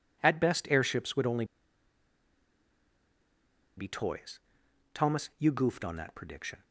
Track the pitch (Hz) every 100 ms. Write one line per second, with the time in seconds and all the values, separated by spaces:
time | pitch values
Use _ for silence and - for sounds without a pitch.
0 | _ _ 156 160 170 175 - 139 127 123
1 | - - 123 120 113 _ _ _ _ _
2 | _ _ _ _ _ _ _ _ _ _
3 | _ _ _ _ _ _ _ - 98 -
4 | 98 76 - - _ _ _ _ _ -
5 | 151 151 - _ 156 131 127 - 87 82
6 | 78 - 80 76 - - _